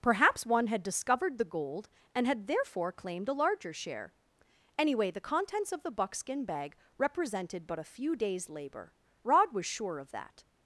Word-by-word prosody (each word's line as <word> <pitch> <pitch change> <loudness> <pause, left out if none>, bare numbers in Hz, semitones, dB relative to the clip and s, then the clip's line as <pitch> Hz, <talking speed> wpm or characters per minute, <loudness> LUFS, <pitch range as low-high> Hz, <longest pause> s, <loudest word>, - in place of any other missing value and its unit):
Perhaps 235 -1 +7
one 235 0 +4
had 225 -2 0
discovered 250 - +1
the 230 - +2
gold 160 +2 -6 0.3
and 250 -1 +3
had 235 -7 0
therefore 180 -9 0
claimed 185 +3 -7
a - - +2
larger 340 +8 +1
share. - - -7 0.6
Anyway, 260 -10 +3
the 200 - -9
contents 395 - -1
of 360 -4 -5
the 340 - -4
buckskin 235 +6 -3
bag 145 - -5 0.2
represented 205 - -2
but 165 - -4
a 160 - -6
few 290 - -3
days' 190 - -2
labor. 145 -3 -12 0.3
Rod 410 - +7
was 185 -3 -2
sure 185 -9 -3
of 135 0 -14
that. - - -11
225 Hz, 175 wpm, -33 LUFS, 180-280 Hz, 0.6 s, Perhaps